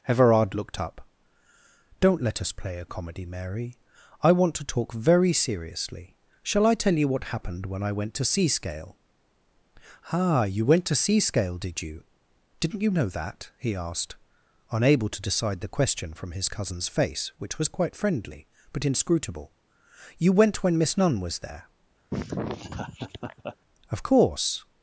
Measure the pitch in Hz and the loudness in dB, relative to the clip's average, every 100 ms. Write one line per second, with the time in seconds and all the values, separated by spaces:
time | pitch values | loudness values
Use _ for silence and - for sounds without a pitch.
0 | - 120 123 110 107 104 - - 82 - | 0 4 6 6 4 -2 -6 -6 -6 -8
1 | - _ _ _ _ _ _ _ _ - | -20 _ _ _ _ _ _ _ _ 2
2 | 190 185 117 - 92 - 98 87 90 - | 2 4 -2 -2 -8 -6 -10 -8 -10 -8
3 | 85 82 87 90 92 104 120 - _ _ | -8 -10 -10 -8 -6 -6 -8 -12 _ _
4 | - - 156 180 180 - 147 123 113 113 | -20 2 4 6 2 0 -4 -4 -4 0
5 | 120 175 185 156 - 95 82 85 - 90 | 6 6 6 2 0 -4 -6 -10 -10 -10
6 | 87 _ _ _ - 208 214 226 208 160 | -18 _ _ _ -2 4 4 4 2 2
7 | 143 131 - 113 - 87 95 95 104 101 | 2 0 -4 -6 -6 -6 -6 -4 -2 -2
8 | 104 - 123 - 170 - 90 78 87 - | -4 -2 -2 2 2 0 -4 -10 -12 -20
9 | _ _ _ _ _ _ _ - - - | _ _ _ _ _ _ _ -20 -20 -20
10 | - 170 185 143 104 98 113 175 - 143 | -4 0 2 2 2 2 4 4 4 -2
11 | - 214 - 131 95 87 92 82 80 78 | 2 2 2 0 -2 -4 -6 -6 -10 -12
12 | _ _ _ _ _ _ 160 196 214 175 | _ _ _ _ _ _ -4 0 0 2
13 | 104 85 78 - - _ 120 95 85 82 | 0 -2 -8 -10 -20 _ -4 -4 -4 -6
14 | - - _ _ _ _ _ 113 127 147 | -8 -12 _ _ _ _ _ 2 6 6
15 | 107 - - - 110 92 - - 139 - | 2 -4 -4 -2 -4 -4 -6 0 0 0
16 | 85 82 90 82 90 - 98 87 - - | -8 -10 -10 -6 -6 -4 -6 -6 -4 -2
17 | 123 - - _ 110 - 156 - 175 - | -2 -2 -10 _ -10 -4 -4 -2 -4 -2
18 | 208 143 - 73 - _ _ 143 135 131 | -2 -2 -4 -16 -20 _ _ -2 -2 0
19 | - 165 - 82 73 _ _ _ _ - | 2 0 0 -10 -14 _ _ _ _ -20
20 | - - 170 190 214 - 185 165 160 - | -20 0 4 6 4 4 2 2 2 2
21 | 180 110 87 - - 76 - _ _ _ | 2 2 -4 -8 -10 -14 -18 _ _ _
22 | _ - - - - - - - - - | _ -8 -6 -6 -6 -8 -10 -10 -10 -10
23 | - - - - - - _ _ _ - | -12 -10 -14 -12 -14 -14 _ _ _ -8
24 | - 269 135 80 - - - _ | 4 6 6 2 -6 -6 -12 _